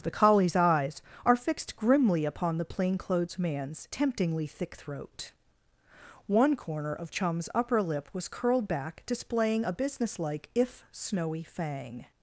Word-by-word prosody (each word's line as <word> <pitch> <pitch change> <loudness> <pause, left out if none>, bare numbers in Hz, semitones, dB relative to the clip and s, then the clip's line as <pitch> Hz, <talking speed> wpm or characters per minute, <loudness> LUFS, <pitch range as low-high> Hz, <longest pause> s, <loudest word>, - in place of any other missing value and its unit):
The 165 - -3
collie's 200 -2 +6
eyes 160 -5 +4 0.2
are 245 0 +8
fixed 300 +6 -4
grimly 220 - +4
upon 165 +2 -2
the 170 - -2
plainclothes 185 -1 -1
man's 155 -4 -4
temptingly 180 - 0
thick 175 +4 -8
throat. 145 -2 -10 1.0
One 255 +8 +5
corner 150 -6 -5
of 165 +1 -9
Chum's 170 -3 -2
upper 235 -1 +2
lip 150 -6 -4
was 180 -4 -5
curled 245 -2 +1
back, 160 -3 -5
displaying 225 -2 0
a 180 - -1
businesslike 175 - -3
if 245 +1 0
snowy 165 -5 -4
fang. 135 -8 -8
175 Hz, 135 wpm, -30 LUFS, 160-225 Hz, 1.0 s, are